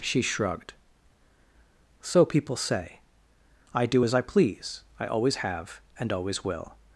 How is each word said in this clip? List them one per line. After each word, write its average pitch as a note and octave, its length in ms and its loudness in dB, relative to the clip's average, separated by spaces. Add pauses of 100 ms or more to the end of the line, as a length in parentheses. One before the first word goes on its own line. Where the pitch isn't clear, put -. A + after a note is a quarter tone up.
She - 220 0
shrugged. F#2 500 -4 (1300)
"So E3+ 240 6
people C#3 300 0
say. - 460 -6 (720)
I B2 140 2
do B2 180 4
as A#2 120 2
I B2+ 80 4
please. - 640 0 (140)
I A2 80 -6
always A#2 400 0
have F2+ 360 -8 (180)
and A2 140 -2
always F#2+ 320 -4
will. E2+ 320 -6 (180)